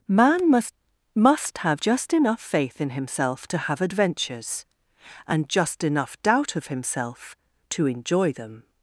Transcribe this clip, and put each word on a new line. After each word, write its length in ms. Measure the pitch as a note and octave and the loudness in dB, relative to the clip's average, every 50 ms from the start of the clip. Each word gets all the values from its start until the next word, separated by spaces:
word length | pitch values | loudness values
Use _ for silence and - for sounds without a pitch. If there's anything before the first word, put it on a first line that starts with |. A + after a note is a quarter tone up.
| _ | _
Man 420 | - F#3+ G#3 A#3+ C#4 D#4+ F4+ F#4 E4 | 2 4 6 6 6 6 4 4 4
must 240 | C4 A#3+ A3+ - _ _ _ _ _ _ _ _ _ | 4 4 2 -2 _ _ _ _ _ _ _ _ _
must 460 | A3 G#3+ C4 D4+ - - - _ - | 4 6 6 4 4 -2 -8 _ -4
have 220 | - E3+ D3+ - | -2 -2 -2 0
just 340 | - G#3 A#3+ B3+ - - E4+ | 0 0 0 0 0 0 2
enough 280 | E4 C#4+ G#3+ A3+ - | 4 4 2 2 -2
faith 400 | - - - D#3 C#3 B2 - - | -4 -2 -2 0 0 -2 -4 -6
in 100 | D3+ C3+ | -6 -4
himself 560 | A#2+ C#3 C3+ B2 - - C#3 B2+ C3 - - | -4 -6 -6 -6 -2 -2 -2 -2 -2 -4 -8
to 100 | _ - | _ -6
have 240 | D#3 - - D3 - | -4 -2 -4 -2 -2
adventures, 880 | F3+ F#3 F#3+ G3+ G#3 F3+ D#3 - - - B2+ A#2 A2+ - - - - _ _ _ _ _ _ _ _ - - - - | -2 -2 2 2 0 0 0 -4 -6 -8 -8 -12 -10 -10 -10 -10 -12 _ _ _ _ _ _ _ _ -20 -20 -20 -6
and 220 | - E3 D#3 D3+ - | -2 -2 -2 -2 0
just 340 | - G3 E3+ - - _ - | 0 0 0 0 -2 _ -2
enough 380 | D3+ D3 D3 C3 - - _ | 0 0 0 -2 -4 -10 _
doubt 340 | - G#3 A3+ C4+ D4 - - | 0 2 2 2 0 -2 -6
of 120 | E3+ - | -8 -6
himself 680 | - C#3+ B2+ B2+ - - C3+ B2 A#2+ A#2+ - - - - _ _ _ _ _ _ _ | -6 -8 -8 -6 -6 -6 -6 -6 -6 -8 -14 -20 -20 -20 _ _ _ _ _ _ _
to 160 | - - C#3 | -4 -2 -2
enjoy 440 | C3+ A#2+ A#2+ A#2+ - F3 F#3 G3 D#3+ | -2 -2 -4 -4 -2 0 2 2 0
them. 340 | C3 - A#2 A2 A2 A2+ A#2+ _ _ _ | -2 -4 -12 -14 -16 -18 _ _ _ _